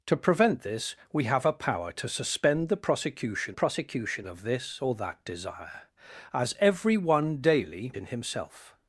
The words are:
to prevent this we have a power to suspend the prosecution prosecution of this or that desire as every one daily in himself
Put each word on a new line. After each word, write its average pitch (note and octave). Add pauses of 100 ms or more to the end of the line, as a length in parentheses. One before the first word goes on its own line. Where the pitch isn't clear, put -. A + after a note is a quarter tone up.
to D#3
prevent F#3
this A2 (180)
we D3+
have C3
a D#3
power F2
to -
suspend D#3
the G3
prosecution B2+
prosecution -
of F2
this A#2+
or C3
that G2
desire F2 (500)
as B2
every G3+
one D#3
daily B2
in G2
himself - (140)